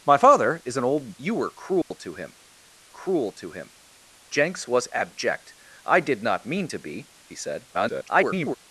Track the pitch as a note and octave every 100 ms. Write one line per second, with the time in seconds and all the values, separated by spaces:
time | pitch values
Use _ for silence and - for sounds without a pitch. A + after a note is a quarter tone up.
0 | - C#3+ C4 C4+ A2+ E3 B2 B2 B2 D3
1 | B2+ - D3 G#3+ F#2+ - - F#3 - -
2 | G2 E2 D2+ - - - - - - -
3 | - F3+ G#2 - F#2 F2 C#2+ - - -
4 | - - - - D#3 F3+ - B2 - B2
5 | F#2+ - A#2 D2+ - - - - - E3+
6 | D3 A#2 A2 F#2 G#2 F#3+ F3 F#2 D#2 D2+
7 | - - - - - - - - A2+ C3+
8 | - D3+ B2 F#3+ D#3 C3 -